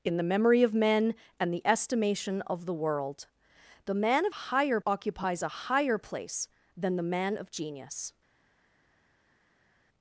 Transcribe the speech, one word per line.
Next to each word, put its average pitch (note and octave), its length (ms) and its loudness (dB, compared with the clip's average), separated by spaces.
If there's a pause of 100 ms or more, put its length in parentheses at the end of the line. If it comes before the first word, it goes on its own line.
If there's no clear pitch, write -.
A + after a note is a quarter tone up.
In E3+ 140 0
the F3 60 0
memory A3 400 6
of A3 100 2
men G#3+ 400 4 (260)
and F3 140 0
the F3 120 -4
estimation G#3 840 0
of F3 180 -6
the F3+ 80 -4
world D3 540 -4 (580)
the G3 100 -2
man A#3+ 300 2
of G4+ 100 -2
higher C4+ 560 0
occupies F#3+ 560 -2
a E3+ 60 -4
higher B3+ 500 0
place - 520 -6 (280)
than F3+ 200 -2
the F3 60 -2
man F#3 340 -2
of - 140 -10
genius. C#3+ 640 -10 (1900)